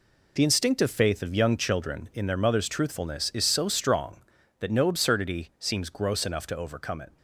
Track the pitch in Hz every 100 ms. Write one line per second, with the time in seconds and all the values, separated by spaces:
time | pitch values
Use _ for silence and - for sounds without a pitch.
0 | _ _ _ - 147 - 247 262 156 -
1 | 107 95 90 98 113 113 - 92 82 73
2 | 80 117 98 92 110 113 - - 151 -
3 | 85 73 - 117 - - 185 - - 92
4 | 62 - _ _ _ _ 98 110 170 175
5 | - 110 92 87 80 _ - 101 85 -
6 | 101 104 95 82 - 82 85 73 - 82
7 | 67 _